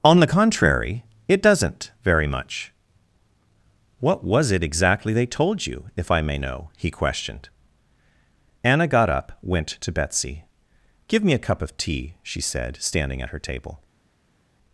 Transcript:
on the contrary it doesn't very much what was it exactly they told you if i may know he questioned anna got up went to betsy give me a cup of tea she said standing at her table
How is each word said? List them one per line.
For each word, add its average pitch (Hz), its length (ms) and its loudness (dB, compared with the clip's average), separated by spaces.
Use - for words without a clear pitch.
on 165 160 8
the 160 80 6
contrary 104 760 2
it 196 160 2
doesn't 185 480 2
very 80 220 4
much - 480 -8
what 156 240 0
was 117 260 2
it 92 140 2
exactly 92 500 2
they 120 140 0
told 170 400 -2
you 64 180 -10
if 85 140 -6
i 85 120 4
may 73 180 -2
know 67 360 -8
he - 140 -4
questioned - 600 -6
anna 147 240 2
got 117 240 2
up 67 200 -4
went 87 380 -2
to - 100 -6
betsy 73 540 -6
give 220 160 2
me 170 80 4
a 123 60 2
cup - 240 -2
of - 140 -8
tea 69 460 -6
she - 180 -10
said 64 400 -6
standing 67 400 -4
at 62 100 -10
her 73 100 -10
table - 400 -12